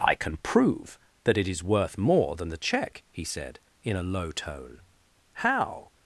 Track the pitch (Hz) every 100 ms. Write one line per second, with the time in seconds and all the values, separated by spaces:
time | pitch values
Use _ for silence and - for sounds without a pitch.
0 | - 73 - 80 - 233 240 - - -
1 | _ _ - 101 95 87 90 104 90 -
2 | 110 180 76 78 85 80 - 247 - -
3 | _ - 80 - 65 - _ _ 123 95
4 | 90 95 82 - - 71 62 60 - _
5 | _ _ _ - 233 262 120 - - _